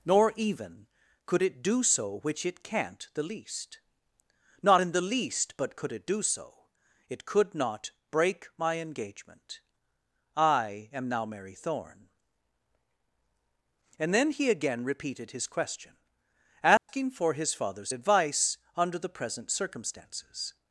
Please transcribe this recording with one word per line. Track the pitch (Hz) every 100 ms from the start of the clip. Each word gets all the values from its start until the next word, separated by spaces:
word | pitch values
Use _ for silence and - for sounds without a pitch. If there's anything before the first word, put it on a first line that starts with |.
Nor, | 160 196 220
even, | 214 220 151 95 85 101 _ _ _
could | - 175
it | 190 127
do | 147 247
so | 247 - 101 104
which | 151 151
it | 180 -
can't | - 214 87 95 -
the | -
least, | 156 214 107 - - - _ _ _ _ _ _ _ _
not | 196 185
in | 180
the | 175
least | 185 254 151 - - -
but | 127
could | - 143
it | 113 -
do | 208
so, | - - 123 _ _ _ _ _ _
it | 123
could | - 202 190
not | 160 123 107 - _ _
break | 151 180 - - -
my | 165 165
engagement. | 160 131 104 - - - _ - _ _ _ _ _ _ _
I | 151 156 135 110 104 107
am | 135 127
now | 120
Mary | 110 104 95
Thorne." | 92 170 139 78 92 98 _ _ _ _ _ _ _ _ _ _ _ _ _ _ _ _ _ _ _
And | 160
then | 202 302
he | 294 269
again | 180 143 120
repeated | 123 139 147 120 117
his | 123 -
question, | - 151 - - _ _ _ _ _ _ _
asking | 160 214 _ 269 262
for | - 165
his | 143 156
father's | - 107 95 98
advice | 127 185 202 156 139 - - _ -
under | 175 170
the | 175
present | - 120 120 110
circumstances. | - 190 123 107 - - - - - - _ _